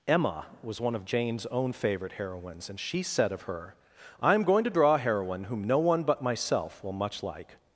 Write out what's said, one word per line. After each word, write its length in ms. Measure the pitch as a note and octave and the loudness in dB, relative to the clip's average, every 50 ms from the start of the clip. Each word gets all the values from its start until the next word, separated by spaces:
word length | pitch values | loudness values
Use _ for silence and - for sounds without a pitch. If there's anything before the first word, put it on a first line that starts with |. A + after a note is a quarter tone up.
| _ | _
Emma 400 | - D3+ F3+ D3+ G#2+ E2 D2+ D2+ - - - - | 2 2 4 2 0 -2 -4 -10 -14 -18 -12 -10
was 180 | A2+ G#2 - | -10 -6 -2
one 140 | A#2 A#2+ A#2 | -2 -2 -2
of 100 | G#2+ F#2 | -2 -4
Jane's 400 | - - A#2+ A#2+ A#2 A2+ A2+ - | -2 -2 0 0 0 -2 -4 -6
own 260 | - A#2+ B2 C3 B2+ A#2+ | -4 -2 0 0 -2 -2
favourite 400 | - - G#2+ G2+ F2+ F#2 F#2 - | 0 0 0 0 0 -4 -8 -6
heroines, 560 | - G2+ F#2+ F#2 F2+ F2 F2+ E2 E2+ F2+ - | -6 -6 -6 -6 -10 -10 -12 -12 -12 -12 -12
and 100 | G2 G2 | -10 -10
she 240 | - - - - F3 | -8 -6 -4 -4 -4
said 280 | - - - A#2 G2 | -2 2 2 2 2
of 120 | F#2+ F2+ - | 0 -4 -6
her, 320 | - F2+ E2+ E2 G2 - _ _ _ _ - - - - - | -8 -8 -8 -8 -12 -18 _ _ _ _ -20 -20 -20 -10 0
"I 140 | - D3 G3 | 2 4 4
am 100 | G#3+ G#3 | 4 4
going 200 | E3 F#3+ G#3+ A3+ | 4 4 4 4
to 80 | A#3+ | 2
draw 240 | F#3 E3+ D3 D3 D#3 | 4 6 6 6 6
a 100 | C#3+ A#2+ | 4 4
heroine 380 | A#2+ G#2+ G2+ F#2+ F#2 F#2 F#2 G2 | 2 2 2 0 -2 -4 -4 -4
whom 200 | G2+ B2 G#2+ G2 | -4 -4 -4 0
no 140 | G#2+ B2+ | 2 2
one 260 | D3 E3 E3+ E3 E3 D#3+ | 4 4 4 2 2 2
but 200 | C#3+ C#3+ - C3 | 2 0 2 0
myself 600 | B2 A#2 - - - C#3+ G#2 D#2+ E2+ - - - | -2 -2 -2 0 0 0 0 0 -4 -10 -10 -8
will 100 | G2 F#2+ | -6 -2
much 280 | G2 G2+ G#2 - - | -2 -2 -2 -2 -4
like." 360 | - F#2+ D2+ E2 F2 - - - _ _ _ | -6 -6 -6 -8 -14 -16 -20 -20 _ _ _